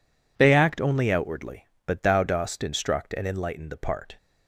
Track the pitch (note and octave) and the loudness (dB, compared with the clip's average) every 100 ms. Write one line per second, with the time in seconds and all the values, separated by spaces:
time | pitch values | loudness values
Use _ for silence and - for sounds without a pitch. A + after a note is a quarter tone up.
0 | _ _ _ _ C#3 C#3+ D#3+ - C#3+ C3+ | _ _ _ _ 6 6 4 0 -2 0
1 | A#2+ F#2 E2+ D#2+ A#1+ B1 _ _ - F2+ | 0 0 -2 -8 -10 -14 _ _ -6 0
2 | G2 F#2+ F#2 F2 E2+ - E2+ D2 - D2+ | 2 4 2 -2 -4 -6 -6 -4 -2 -4
3 | - - F#2+ F#2+ F2 D#2 D#2+ - - - | -4 -8 -6 -4 -6 -8 -12 -10 -6 -6
4 | - - _ _ | -8 -20 _ _